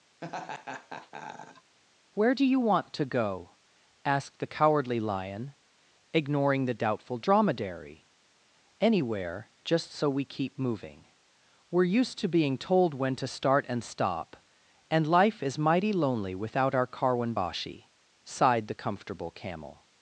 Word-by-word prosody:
"Where 220 +6 +4
do 275 - +2
you 265 0 +4
want 225 -5 +2
to 150 - -1
go?" 105 -9 -3 0.5
asked 140 -1 -1
the - - -4
Cowardly 145 -6 +3
Lion, 105 +5 -5 0.6
ignoring 140 -3 +2
the 125 -1 -1
Doubtful 110 +2 -3
Dromedary. 100 - +1 0.8
"Anywhere, 115 - 0
just 165 0 0
so 150 -2 0
we 140 0 -2
keep 135 0 -7
moving. 105 - -6 0.6
We're 180 +1 +4
used 225 +7 +1
to 205 - -1
being 150 -7 +2
told 185 -3 +3
when 130 0 -1
to 135 0 -6
start 135 +2 +2
and 120 -3 -3
stop, - - -4 0.6
and 160 -1 +3
life 185 +6 +5
is 135 0 -3
mighty 170 +7 +3
lonely 125 - -1
without 130 +7 -1
our 125 0 +3
Karwan 120 -3 -1
Bashi," 110 - -5 0.3
sighed 115 -3 +2
the - - -8
Comfortable 100 -6 -7
Camel. 80 -8 -12
135 Hz, 130 wpm, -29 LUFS, 110-160 Hz, 0.8 s, life